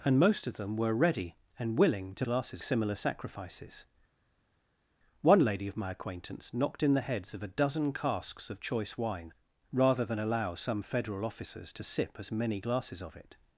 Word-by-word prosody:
And 135 Hz, -1 st, +6 dB
most 200 Hz, -2 st, +5 dB
of 125 Hz, -, -4 dB
them 105 Hz, 0 st, -5 dB
were 110 Hz, 0 st, +1 dB
ready 110 Hz, -, +2 dB, 0.2 s
and 115 Hz, -2 st, -2 dB
willing 95 Hz, -1 st, +4 dB
to 130 Hz, -, -2 dB
glasses 125 Hz, 0 st, -1 dB
similar 110 Hz, -6 st, +1 dB
sacrifices. 100 Hz, -, -6 dB, 1.3 s
One -, -, +9 dB
lady 100 Hz, -1 st, 0 dB
of 100 Hz, -, -8 dB
my 95 Hz, -4 st, -3 dB
acquaintance 90 Hz, -1 st, -9 dB
knocked 140 Hz, +5 st, -1 dB
in 145 Hz, -2 st, +6 dB
the 135 Hz, -, +4 dB
heads 120 Hz, -7 st, -4 dB
of -, -, -9 dB
a 95 Hz, -3 st, -8 dB
dozen 145 Hz, +2 st, +1 dB
casks -, -, -3 dB
of -, -, -9 dB
choice 110 Hz, -3 st, -3 dB
wine 95 Hz, -9 st, -4 dB, 0.4 s
rather 130 Hz, -1 st, +5 dB
than 115 Hz, -2 st, -3 dB
allow 110 Hz, -4 st, -1 dB
some 105 Hz, +3 st, -2 dB
Federal 110 Hz, -2 st, -3 dB
officers 115 Hz, -, -8 dB
to -, -, -9 dB
sip -, -, -2 dB
as -, -, -9 dB
many 110 Hz, -2 st, -1 dB
glasses 120 Hz, +4 st, -2 dB
of -, -, -12 dB
it. -, -, -20 dB
115 Hz, 180 wpm, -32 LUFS, 100-130 Hz, 1.3 s, One